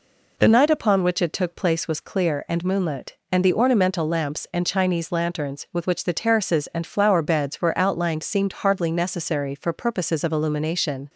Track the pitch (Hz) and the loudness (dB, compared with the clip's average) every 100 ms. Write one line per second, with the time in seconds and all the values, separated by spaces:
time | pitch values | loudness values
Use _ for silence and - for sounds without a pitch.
0 | _ _ _ _ 214 226 302 302 220 196 | _ _ _ _ 6 6 4 2 2 2
1 | 180 - 170 - 175 - 175 165 - 156 | 2 0 -2 -2 -4 -2 0 0 -2 -6
2 | - 196 175 143 - 170 180 196 175 139 | -4 0 0 0 -2 -2 0 0 0 -4
3 | - _ _ 180 185 - 254 240 185 180 | -8 _ _ 2 2 4 2 4 2 0
4 | 156 170 147 151 - 175 175 196 185 170 | -2 0 -2 -6 -6 -4 -2 0 0 0
5 | 160 170 170 170 143 139 - 175 175 175 | -2 -2 -2 -2 -6 -6 -6 -4 -2 -2
6 | - - 226 220 - 156 - 165 165 - | -2 -2 2 2 2 -2 0 -6 -4 0
7 | 208 180 156 156 143 - 170 - 190 165 | 2 2 2 0 -2 -2 -2 0 0 0
8 | 170 160 - 196 196 - 196 190 165 170 | -2 -2 -2 0 0 0 0 2 0 0
9 | 175 175 - 151 139 139 175 - 233 226 | -2 -4 -2 -2 -2 -2 -4 -2 -2 -2
10 | - 151 160 156 156 151 156 175 - 135 | -2 -2 0 0 0 0 -2 -2 -2 -4
11 | 143 | -8